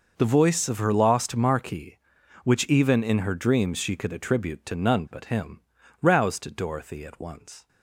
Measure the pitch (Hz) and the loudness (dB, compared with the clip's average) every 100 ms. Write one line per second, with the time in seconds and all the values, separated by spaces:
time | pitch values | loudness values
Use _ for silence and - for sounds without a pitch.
0 | _ - 117 143 165 165 - 104 107 104 | _ -2 2 4 4 2 -4 -2 0 4
1 | 110 120 - 120 123 131 - 85 - _ | 4 4 0 0 0 0 -2 -10 -12 _
2 | _ _ _ - 127 123 - 143 135 120 | _ _ _ -6 0 0 2 2 4 2
3 | 110 107 98 90 113 131 92 85 - 95 | 2 0 0 -2 2 2 0 -4 -6 -6
4 | 85 85 - 127 85 76 - 87 104 120 | -6 -10 -2 -2 -2 -8 -8 -2 0 0
5 | 78 - - 113 78 - _ _ _ _ | -2 -14 -6 -6 -6 -16 _ _ _ _
6 | 156 175 104 - - - 87 78 - 76 | 2 2 0 -4 -12 -8 -6 -6 -12 -14
7 | 73 - 85 78 - - _ _ | -14 -14 -14 -14 -20 -20 _ _